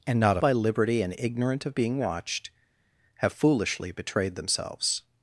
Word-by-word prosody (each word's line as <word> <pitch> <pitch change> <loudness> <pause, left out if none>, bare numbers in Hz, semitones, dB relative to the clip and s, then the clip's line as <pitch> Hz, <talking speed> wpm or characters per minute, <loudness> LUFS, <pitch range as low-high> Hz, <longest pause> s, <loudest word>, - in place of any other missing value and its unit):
And 120 -3 +2
not 105 -3 +5
a - - -2
by 140 - +5
liberty 110 -1 +2
and 90 -2 -4
ignorant 125 +4 -2
of 145 - -5
being 125 0 0
watched, 85 -10 -3 0.6
have - - 0
foolishly 150 -3 +1
betrayed 95 -2 -3
themselves. 95 - 0
115 Hz, 160 wpm, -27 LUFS, 105-130 Hz, 0.6 s, not